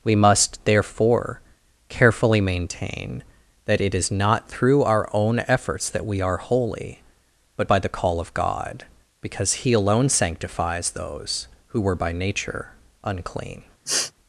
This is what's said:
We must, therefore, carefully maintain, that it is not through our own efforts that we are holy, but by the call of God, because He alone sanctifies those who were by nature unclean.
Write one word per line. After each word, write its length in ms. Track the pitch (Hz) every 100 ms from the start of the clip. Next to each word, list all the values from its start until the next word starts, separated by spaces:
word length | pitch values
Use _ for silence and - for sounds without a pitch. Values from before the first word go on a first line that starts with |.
We 120 | 113
must, 480 | 104 104 101 - -
therefore, 760 | - 107 - - 110 117 - - _ _ _ _ _
carefully 520 | - 123 - 117 110
maintain, 800 | 95 90 87 - - - 101 127 - _ _ _
that 160 | - 104
it 120 | 98
is 180 | 92 -
not 380 | 98 101 113 -
through 340 | - 127 143
our 240 | 120 107 -
own 300 | 104 107 117 -
efforts 420 | 127 - - -
that 160 | -
we 160 | 110 98
are 160 | 92 90
holy, 680 | - 123 117 - - - _ _ _ _ _
but 140 | - 104
by 120 | 101
the 100 | 95
call 320 | - 92 85
of 120 | 85
God, 520 | - 90 - - - - _ _ _
because 440 | 113 - 98 -
He 80 | 127
alone 360 | 117 98 110 135
sanctifies 840 | - 87 82 - - 85 87 87
those 560 | - 82 76 - - - - _
who 120 | 123
were 160 | 98 87
by 160 | 85
nature 560 | 85 95 - - - - - _ _
unclean. 680 | 110 92 - - 90 - - _ - - - _